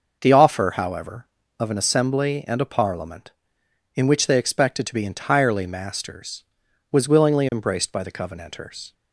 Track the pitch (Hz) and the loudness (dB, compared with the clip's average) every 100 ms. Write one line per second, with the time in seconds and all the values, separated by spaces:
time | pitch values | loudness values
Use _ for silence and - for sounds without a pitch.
0 | _ _ 123 135 151 - 95 - 90 85 | _ _ 6 8 6 4 -2 -2 -6 -6
1 | 82 113 - _ _ _ 113 104 - 131 | -10 -16 -20 _ _ _ -4 -2 0 0
2 | 127 135 143 143 - 120 139 - 104 87 | 0 -2 -2 -4 -6 -4 -2 0 0 -2
3 | 82 80 - _ _ _ _ _ _ - | -10 -14 -20 _ _ _ _ _ _ -2
4 | 131 147 - 131 - - 135 - 120 113 | 2 2 4 2 2 0 0 0 -4 -4
5 | 101 90 - 143 131 101 90 92 98 - | -4 -8 0 2 2 0 -4 -8 -8 -10
6 | - - - - _ _ _ _ _ 143 | -12 -14 -14 -16 _ _ _ _ _ 0
7 | 127 156 151 147 139 117 104 92 - 101 | 4 4 6 2 0 -2 -2 -4 -4 -6
8 | 92 - 92 85 80 - 80 - - _ | -8 -8 -10 -10 -14 -14 -16 -16 -20 _
9 | _ | _